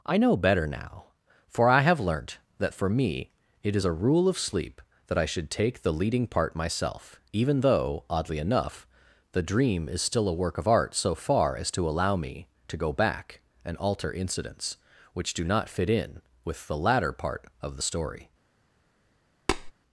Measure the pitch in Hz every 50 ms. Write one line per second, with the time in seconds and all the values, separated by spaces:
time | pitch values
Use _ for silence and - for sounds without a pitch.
0 | _ - 160 208 240 254 190 101 87 92 101 90 78 76 69 - - - - -
1 | - _ _ _ _ _ _ _ _ _ - - 117 120 127 139 135 160 180 147
2 | 104 87 80 71 - - - - _ _ _ _ 98 - - - 98 95 104 131
3 | 135 98 71 64 - _ _ _ _ _ _ _ - 101 98 104 95 90 82 80
4 | 98 127 151 175 180 190 175 - - - - 90 67 65 - - - _ _ _
5 | _ _ - 85 80 78 - 92 80 - - - 107 120 127 - - 92 80 78
6 | 95 113 117 123 123 - - 87 82 - - 82 80 85 - - 87 71 - -
7 | - - - - _ _ - 104 120 139 147 135 123 135 117 80 64 69 73 80
8 | - - 87 82 78 - 80 76 76 92 123 110 - - - - - _ _ _
9 | _ _ _ _ _ _ - 92 85 78 95 117 139 127 95 85 80 65 80 87
10 | - - - 120 107 95 82 85 92 87 - - 78 107 117 101 67 - - -
11 | - 101 82 - - - 143 120 85 69 65 - 90 - - 98 87 78 76 82
12 | 92 98 101 90 73 65 78 76 78 _ _ _ _ - - 78 82 78 71 -
13 | 107 104 71 - - - - - _ _ _ _ _ - 85 - 90 101 98 -
14 | - 76 50 90 95 95 - - - - - - - - - _ _ _ _ -
15 | - _ _ 90 87 - - - 82 82 101 110 - - - - 92 87 117 107
16 | - 71 67 - _ _ _ _ _ 82 78 - - - 78 73 82 107 127 123
17 | 90 71 - - - 67 - - - - _ _ - 73 67 65 - - - 85
18 | 80 - - - - _ _ _ _ _ _ _ _ _ _ _ _ _ _ _
19 | _ _ _ _ _ _ _ _ _ - - - - - _ _ _ _